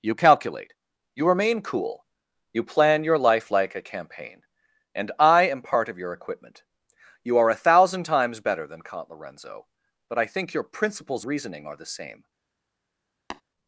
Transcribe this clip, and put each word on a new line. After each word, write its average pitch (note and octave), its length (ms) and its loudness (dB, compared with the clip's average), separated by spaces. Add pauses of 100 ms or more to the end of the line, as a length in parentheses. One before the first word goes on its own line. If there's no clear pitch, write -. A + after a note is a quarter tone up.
You A2 120 -2
calculate, F#2+ 580 2 (400)
you D3 140 -2
remain G#3 340 0
cool, - 460 -6 (460)
you A2+ 100 -2
plan D3+ 400 2
your D#3 160 2
life A2+ 320 2
like G2 240 0
a F#2+ 80 -10
campaign, F2 580 -14 (540)
and G#2 240 -6
I E3 240 6
am C#3 180 -4
part A#2 280 -2
of F#2+ 80 -12
your F2+ 140 -8
equipment. - 520 -14 (600)
You A#2+ 140 0
are A2+ 140 6
a G#2+ 100 -4
thousand F3+ 440 4
times B2 340 -2
better F#2 260 -4
than D#2+ 160 -18
Count - 300 -14
Lorenzo, C#2 560 -18 (420)
but A#2 80 -4
I A#2 80 0
think F#3 300 -8
your C3+ 80 -2
principles - 600 -6
reasoning A2 400 -8
are D2 120 -12
the D#2 100 -20
same. B1+ 380 -16 (1400)